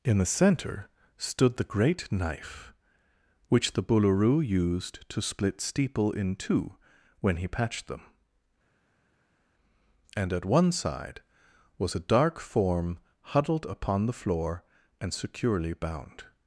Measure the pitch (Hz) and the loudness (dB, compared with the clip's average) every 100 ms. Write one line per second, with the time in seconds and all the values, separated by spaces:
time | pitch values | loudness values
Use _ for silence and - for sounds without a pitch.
0 | - 101 92 - 196 175 - 101 - _ | 2 2 2 4 4 4 -2 -10 -14 _
1 | _ _ - - 127 120 - 98 127 180 | _ _ -10 2 2 2 -2 2 2 0
2 | - 98 85 73 - - - _ _ _ | -2 -2 -2 -6 -12 -16 -20 _ _ _
3 | _ _ _ _ _ 120 - - 92 110 | _ _ _ _ _ 2 2 -4 2 4
4 | 101 95 110 151 135 95 87 87 - - | 4 4 4 2 2 2 2 0 -6 -16
5 | - - - - 98 - - - 135 - | -10 -6 -6 -2 -2 -2 -6 -2 -2 0
6 | 104 - 95 95 - 160 - - _ _ | 0 0 -4 -4 0 -2 -2 -12 _ _
7 | _ _ 101 85 92 - 113 - - 65 | _ _ -2 -2 -4 -4 -4 -6 -10 -14
8 | - _ _ _ _ _ _ _ _ _ | -14 _ _ _ _ _ _ _ _ _
9 | _ _ _ _ _ _ _ _ _ _ | _ _ _ _ _ _ _ _ _ _
10 | _ - 92 90 95 139 180 170 - 67 | _ -4 -2 -2 2 4 4 2 -4 -6
11 | - - _ _ _ _ _ _ 92 92 | -12 -16 _ _ _ _ _ _ -4 -4
12 | - 117 160 - - 120 95 87 87 85 | 2 4 4 0 -4 0 2 0 -2 -6
13 | _ _ - 143 143 160 - 101 - 98 | _ _ -2 0 0 -4 -4 -6 -2 0
14 | 110 - 107 82 82 87 _ _ _ _ | 0 -2 -4 -2 -2 -6 _ _ _ _
15 | 90 - - - 120 98 82 82 82 78 | -8 -6 -8 -2 0 0 -2 -4 -6 -8
16 | - - - _ | -12 -20 -20 _